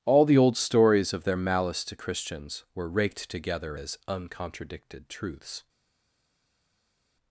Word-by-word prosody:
All 145 +2 +7
the 150 -2 +6
old 130 -3 +6
stories 110 -5 +5
of 95 -4 -7
their 95 -1 0
malice 90 -2 -1
to - - -10
Christians 75 0 -7
were 85 -2 -7
raked 100 +2 -2
together 75 -2 -6
as 70 +2 -8
uncontradicted 95 -3 -11
truths. - - -10
95 Hz, 125 wpm, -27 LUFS, 85-110 Hz, -, All